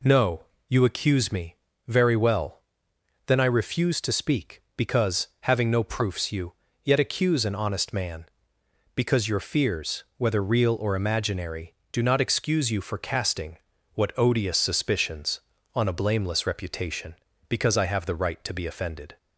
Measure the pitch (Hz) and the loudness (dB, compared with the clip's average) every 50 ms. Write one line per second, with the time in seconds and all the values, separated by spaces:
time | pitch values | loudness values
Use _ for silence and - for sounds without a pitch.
0 | - 131 135 135 113 92 82 - - _ _ _ _ _ 127 127 127 120 - - | 6 6 6 6 6 2 0 -4 -12 _ _ _ _ _ 4 4 4 4 2 2
1 | - 151 143 135 113 - 107 92 85 85 _ _ _ _ _ _ _ - 113 127 | 2 2 2 2 2 0 -4 -4 -6 -8 _ _ _ _ _ _ _ 0 2 4
2 | 120 120 117 110 110 117 110 90 76 - - _ _ _ _ _ _ _ _ _ | 4 4 4 4 4 4 2 2 -2 -4 -8 _ _ _ _ _ _ _ _ _
3 | _ _ _ _ _ - 131 131 131 127 120 117 104 - - 170 170 175 160 - | _ _ _ _ _ 0 2 4 4 4 2 2 0 0 -2 0 0 0 0 -2
4 | - - - - - - 143 104 - _ - _ _ _ _ - 117 - - 123 | -2 -4 -4 -2 0 0 -2 -2 -2 _ -20 _ _ _ _ -4 -4 0 2 2
5 | 110 98 90 - - _ _ _ - - 131 120 120 113 117 120 110 _ - - | 2 2 -2 -4 -6 _ _ _ 0 0 2 2 2 2 2 0 0 _ -4 -2
6 | 117 98 - - - - 107 95 90 87 _ _ _ _ _ _ _ 135 139 143 | -2 -2 -2 -4 -6 -4 -4 -6 -6 -6 _ _ _ _ _ _ _ 2 2 2
7 | 143 - - - 185 185 170 135 110 104 101 98 107 104 101 92 - - - 101 | 2 -2 -2 0 2 2 2 2 0 -2 -2 -2 -2 -2 -2 -2 -4 -4 -4 -4
8 | 92 87 82 80 82 _ _ _ _ _ _ _ _ _ _ _ _ _ _ - | -4 -4 -8 -10 -14 _ _ _ _ _ _ _ _ _ _ _ _ _ _ -4
9 | 123 - 139 123 104 107 107 95 - - - 151 143 117 90 78 76 - - - | 0 2 2 2 2 0 -2 -2 -2 -2 0 0 0 2 0 -4 -6 -8 -8 -8
10 | - _ _ _ 127 113 101 104 98 95 117 120 120 117 117 - 107 104 95 95 | -12 _ _ _ -2 0 2 0 2 2 4 4 4 4 2 0 0 -2 0 0
11 | 98 104 110 113 107 107 98 90 87 82 80 80 82 - _ _ _ _ - 120 | 0 0 0 0 0 -2 -4 -4 -4 -6 -8 -8 -10 -12 _ _ _ _ -2 0
12 | 117 127 127 135 127 - - - - - 156 160 143 117 113 101 - - 107 95 | 2 2 2 2 2 0 -2 -4 -2 -2 -2 0 0 0 -2 -2 -2 -4 -8 -8
13 | - - 131 127 113 - - - 80 80 80 - _ _ _ _ _ _ _ - | -6 -4 -4 -2 -2 -2 -4 -4 -6 -10 -12 -18 _ _ _ _ _ _ _ -2
14 | 107 101 - - 120 123 120 117 101 92 85 - - - - - - - 107 - | -2 -2 2 2 2 2 2 2 0 0 -2 -2 -2 0 -2 -2 0 -2 0 0
15 | - - 80 76 73 - - - _ _ _ _ _ _ _ 123 113 98 85 - | -2 -4 -6 -8 -6 -6 -8 -8 _ _ _ _ _ _ _ 0 0 0 0 0
16 | 98 104 110 110 98 90 82 - - 95 90 - 95 - - - 92 85 - - | 0 0 2 0 0 -2 -2 -2 -2 -2 -4 -4 -8 -10 -6 -6 -6 -6 -6 -8
17 | - 85 80 _ _ _ _ _ _ _ 113 107 - 117 101 107 95 90 101 98 | -10 -12 -16 _ _ _ _ _ _ _ -4 0 0 0 2 2 0 0 -2 -4
18 | - - 87 82 92 85 85 _ _ - 92 90 87 80 - - 90 85 82 76 | -2 -4 -2 -2 -2 -2 -4 _ _ -8 -6 -6 -6 -6 -6 -6 -6 -6 -6 -10
19 | 73 76 - _ _ _ _ | -14 -16 -18 _ _ _ _